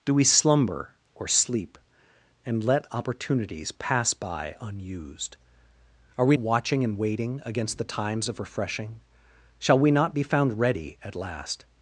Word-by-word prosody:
Do 140 - +1
we 140 - +6
slumber 140 - +5 0.2
or - - -10
sleep, - - +2 0.7
and 115 -2 -3
let 130 +5 +2
opportunities 120 - -4
pass - - 0
by - - -8
unused? 95 -8 -10 0.8
Are 125 - +3
we 145 +3 +7
watching 120 +4 +1
and 110 -4 -2
waiting 115 +5 -3
against 115 -1 -4
the 115 - -3
times 110 0 -3
of - - -7
refreshing? 110 +1 -6 0.6
Shall 95 - +5
we 150 +2 +6
not 145 +4 +3
be 145 - 0
found 140 -5 +1
ready 120 - -1
at - - -12
last? - - -7
115 Hz, 145 wpm, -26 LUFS, 110-140 Hz, 0.8 s, we